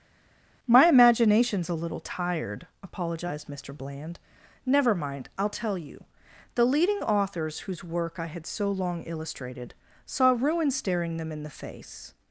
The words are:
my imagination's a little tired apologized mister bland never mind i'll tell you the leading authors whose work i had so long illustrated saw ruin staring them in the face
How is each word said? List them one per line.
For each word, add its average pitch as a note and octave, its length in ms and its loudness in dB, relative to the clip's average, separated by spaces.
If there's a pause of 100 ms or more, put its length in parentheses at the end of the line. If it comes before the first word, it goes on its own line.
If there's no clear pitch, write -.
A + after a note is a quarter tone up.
(680)
my B3+ 200 8
imagination's A#3 800 6
a F3 40 0
little D#3+ 280 -4
tired D#3+ 680 -4 (160)
apologized E3+ 680 -6
mister C#3+ 240 -10
bland D3 460 -8 (440)
never B3+ 300 4
mind C#3+ 420 -4
i'll G#3 140 0
tell G#3 260 -4
you D#3+ 280 -10 (500)
the A#3+ 120 4
leading F4 360 2
authors F#3 600 -2
whose F3+ 220 -8
work E3+ 360 -4
i E3+ 80 -6
had D#3 180 -10
so G3+ 240 -4
long F3+ 340 -2
illustrated C3 680 -8 (320)
saw B3+ 340 2
ruin D#4 300 2
staring E3+ 480 -2
them D#3+ 140 -4
in D3+ 100 -6
the D3 80 -8
face - 640 -12 (160)